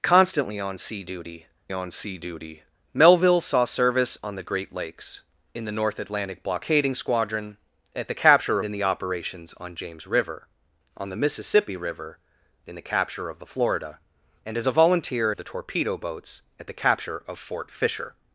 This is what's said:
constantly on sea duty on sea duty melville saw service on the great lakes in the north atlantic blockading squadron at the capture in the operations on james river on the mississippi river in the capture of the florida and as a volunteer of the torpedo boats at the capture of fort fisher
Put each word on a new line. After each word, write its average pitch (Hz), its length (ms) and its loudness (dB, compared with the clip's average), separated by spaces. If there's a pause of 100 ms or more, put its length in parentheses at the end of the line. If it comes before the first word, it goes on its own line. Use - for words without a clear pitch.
constantly 156 580 4
on 98 200 -4
sea 104 240 -6
duty 85 420 -10 (260)
on 92 220 -4
sea 95 260 -6
duty 82 440 -10 (320)
melville 175 460 8
saw 123 240 2
service 123 580 2
on 101 140 -6
the 92 60 -6
great 98 300 -4
lakes - 500 -8 (300)
in 117 120 -6
the 107 80 -4
north 107 260 0
atlantic 101 460 -6
blockading 135 500 0
squadron 107 640 -2 (400)
at 117 100 -6
the 117 80 -6
capture 135 500 6
in 104 80 -4
the 101 100 -2
operations 90 800 -4
on 87 160 -10
james 82 280 -12
river 98 440 -2 (480)
on 98 140 -6
the 92 60 -4
mississippi 143 600 0
river 80 420 -8 (460)
in 87 100 -14
the 87 60 -10
capture 92 480 -2
of 78 100 -10
the 85 80 -14
florida 90 520 -2 (460)
and 110 120 -6
as 120 100 0
a 127 60 2
volunteer 151 580 4
of 104 80 -4
the 85 60 -10
torpedo 104 520 -4
boats 85 460 -8 (180)
at - 80 -12
the 95 60 -12
capture - 520 0
of 87 140 -8
fort - 300 -6
fisher - 460 -4 (180)